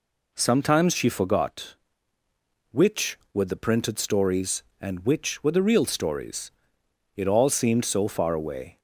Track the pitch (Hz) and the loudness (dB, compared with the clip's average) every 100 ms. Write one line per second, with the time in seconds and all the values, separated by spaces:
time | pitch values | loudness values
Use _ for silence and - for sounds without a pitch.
0 | _ _ _ - - 127 139 156 175 - | _ _ _ -2 2 2 4 4 4 2
1 | 117 - 95 98 67 - - - _ _ | -2 0 0 0 0 -6 -18 -20 _ _
2 | _ _ _ _ _ _ _ 117 202 - | _ _ _ _ _ _ _ 2 2 2
3 | - - _ 101 95 90 - 113 113 107 | -8 -8 _ -4 -2 -2 0 0 0 -6
4 | - 104 95 92 92 - _ _ 98 90 | 0 2 2 0 -2 -8 _ _ -8 -4
5 | 98 156 - - 147 175 196 226 135 - | -2 -2 -4 -2 0 2 2 2 2 -2
6 | 85 71 58 - - _ _ _ _ _ | -4 -4 -8 -12 -14 _ _ _ _ _
7 | _ - 95 107 139 - 120 117 - 101 | _ -4 2 4 4 2 2 2 0 -2
8 | 104 - 85 80 78 67 76 _ | -2 -2 -2 -2 -4 -8 -12 _